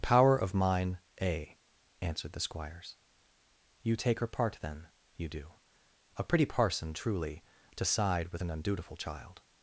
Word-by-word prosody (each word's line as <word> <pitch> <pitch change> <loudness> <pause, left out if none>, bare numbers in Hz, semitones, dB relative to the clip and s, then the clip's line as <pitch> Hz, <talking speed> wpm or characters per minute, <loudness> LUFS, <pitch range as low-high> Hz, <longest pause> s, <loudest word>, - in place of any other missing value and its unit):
"Power 130 +2 +9
of 95 -8 -1
mine 95 -1 +2 0.2
a," 85 -5 -2 0.4
answered 85 -3 -4
the - - -8
squires. 80 +2 -5 0.8
"You 115 0 +2
take 115 0 +2
her 120 - 0
part 115 -2 -1
then, 75 +2 -8 0.3
you 85 -2 -6
do? 75 +1 -10 0.6
A - - -1
pretty - - +5
parson, 80 0 +1
truly, 80 -5 -3 0.3
to - - -2
side 90 -5 +3
with 85 +1 -6
an 85 -2 -2
undutiful 85 +3 -4
child! - - -9
90 Hz, 150 wpm, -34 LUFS, 80-105 Hz, 0.8 s, Power